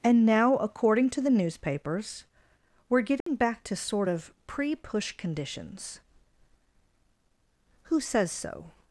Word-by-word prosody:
And 235 Hz, -1 st, +7 dB
now, 225 Hz, +4 st, +6 dB
according 225 Hz, +3 st, +3 dB
to 285 Hz, -, -3 dB
the 280 Hz, -, +1 dB
newspapers, 165 Hz, -, -1 dB, 0.6 s
we're 255 Hz, +1 st, +4 dB
getting 280 Hz, -, -2 dB
back 235 Hz, -2 st, 0 dB
to 200 Hz, -, -5 dB
sort 200 Hz, 0 st, -1 dB
of 170 Hz, -2 st, -4 dB
pre 290 Hz, +2 st, -3 dB
Push 215 Hz, -8 st, -5 dB
conditions." 165 Hz, +3 st, -8 dB, 1.8 s
Who 320 Hz, -2 st, +1 dB
says 215 Hz, -10 st, 0 dB
so 165 Hz, 0 st, -9 dB
220 Hz, 120 wpm, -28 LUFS, 185-255 Hz, 1.8 s, And